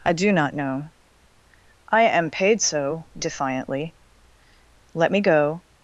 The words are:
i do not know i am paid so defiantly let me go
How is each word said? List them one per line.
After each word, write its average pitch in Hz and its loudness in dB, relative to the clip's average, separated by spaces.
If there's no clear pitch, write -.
i 175 2
do 185 2
not 156 2
know 139 -6
i 220 4
am 170 2
paid 202 0
so 151 -4
defiantly 139 -6
let 165 2
me 196 2
go 156 2